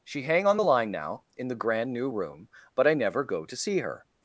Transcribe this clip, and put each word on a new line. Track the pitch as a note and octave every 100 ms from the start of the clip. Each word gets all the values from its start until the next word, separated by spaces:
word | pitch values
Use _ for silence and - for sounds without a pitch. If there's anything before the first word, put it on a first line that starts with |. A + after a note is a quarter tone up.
She | - D3
hang | C3+ E3+
on | G3+ G#3
the |
line | F#3+ B2+ A2+
now, | F2+ D2+ A2 _ -
in | B2+
the | A#2
grand | A2 A2+ B2+
new | A#2+ C3+
room; | A2 D#2+ D2 G#2 - -
but | - C3+
I |
never | D#3 G#2 B2
go | B2 F2+ D#2+
to | B2+
see | - F#3+
her. | G#2 B1 _ _